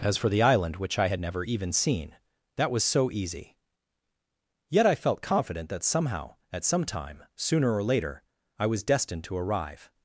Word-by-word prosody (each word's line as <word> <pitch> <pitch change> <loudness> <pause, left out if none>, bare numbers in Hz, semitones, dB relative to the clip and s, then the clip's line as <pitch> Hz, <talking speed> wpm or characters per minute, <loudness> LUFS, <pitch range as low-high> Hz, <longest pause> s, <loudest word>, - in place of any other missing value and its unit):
As 100 -1 +2
for 115 - +1
the 105 +1 +2
island 105 -10 +4
which 95 -1 -4
I - - +3
had 95 -3 -3
never 90 +1 -4
even 100 -7 -4
seen, - - +1 0.4
that - - +1
was 115 -3 +1
so 130 -3 +3
easy. 95 -6 -7 1.1
Yet - - +5
I - - +7
felt - - -1
confident 80 -2 -2
that 85 - -6
somehow, 160 - 0 0.2
at - - -7
some 175 0 +3
time, 75 - -8
sooner 135 -8 +2
or 100 - -1
later, 125 +4 -1 0.4
I 105 - 0
was 110 -2 -1
destined 110 - 0
to 90 +1 -6
arrive. 90 -5 -5
100 Hz, 185 wpm, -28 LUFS, 90-120 Hz, 1.1 s, I